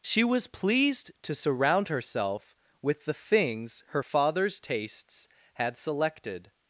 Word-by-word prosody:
She 225 - +5
was 245 0 +2
pleased 255 +7 +2
to 150 - -1
surround 145 +9 +3
herself 105 -8 -3 0.3
with 145 +2 -2
the 155 - -1
things 115 - 0
her 140 -2 -2
father's 155 +9 +2
tastes 105 0 -5 0.3
had 120 0 -2
selected. 155 - -3
150 Hz, 125 wpm, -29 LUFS, 120-195 Hz, 0.3 s, She